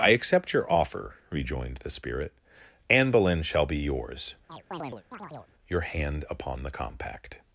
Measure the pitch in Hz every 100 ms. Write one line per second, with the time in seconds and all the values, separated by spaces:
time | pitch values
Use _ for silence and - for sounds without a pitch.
0 | 98 120 - 180 - 139 - 85 76 50
1 | 50 - _ 76 64 64 62 64 - -
2 | - 64 76 _ _ - - _ - 127
3 | 135 120 95 85 78 80 73 73 69 65
4 | 58 62 - - _ 160 _ 180 147 107
5 | _ 233 180 143 - _ _ 87 80 82
6 | 73 73 71 67 67 64 67 - 57 58
7 | 52 50 - - _